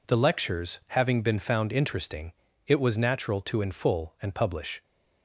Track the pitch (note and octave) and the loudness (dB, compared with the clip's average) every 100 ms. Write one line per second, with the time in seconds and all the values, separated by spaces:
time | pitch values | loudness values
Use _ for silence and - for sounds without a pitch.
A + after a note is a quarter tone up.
0 | - A#2 C#3 E3+ - F2 F2 - _ C3 | 2 4 4 2 -4 -4 -4 -8 _ 0
1 | B2+ B2 A2 G#2+ - A2+ G#2+ B2+ D3 - | 2 2 2 0 0 0 2 0 0 -2
2 | - D#2 E2 _ _ _ - C#3+ B2+ A2 | -6 -8 -10 _ _ _ 2 4 4 2
3 | A#2+ B2+ - G2 - A2+ G2 - D3 F2 | 0 0 -2 -2 0 -2 -2 0 0 0
4 | D#2+ _ G#2 - G#2+ E2 - - _ _ | -4 _ -8 -2 -2 -2 -10 -14 _ _
5 | _ _ | _ _